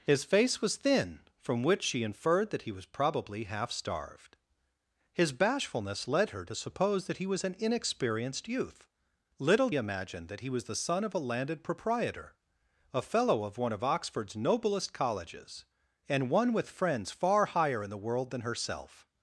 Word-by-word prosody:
His 145 -1 +5
face 220 +10 +4
was 215 -3 +1
thin, 90 - +2 0.2
from 120 -1 -2
which 190 +7 +4
she 125 -4 +1
inferred 165 - +2
that - - -4
he 115 - -6
was 95 -3 -12
probably 115 -2 -1
half 100 - -4
starved. - - -6 0.8
His 170 -3 +4
bashfulness 125 - 0
led - - +3
her - - -9
to - - -10
suppose 195 -1 0
that 170 - -3
he 185 - -4
was 195 -2 -1
an 190 -1 -2
inexperienced 135 - -1
youth. 250 +3 -5 0.5
Little 265 -1 +5
imagine 95 - -4
that 105 +2 -9
he 130 - -6
was 125 -2 -2
the 110 - -6
son 175 - +1
of 215 - -4
a 185 - -1
landed 130 +6 -3
proprietor, 225 +8 -2 0.6
a - - 0
fellow 220 - +3
of 105 +2 -9
one 120 -2 0
of 105 - -4
Oxford's 110 0 -1
noblest 200 - +1
colleges, - - -5 0.4
and 135 -3 +1
one 220 +8 +5
with 215 - 0
friends 145 - -1
far 200 +3 +4
higher 145 - +2
in 100 - -8
the 105 -1 -9
world 125 +3 -2
than 130 -2 -5
herself. 120 -1 -5
140 Hz, 175 wpm, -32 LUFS, -, 0.8 s, His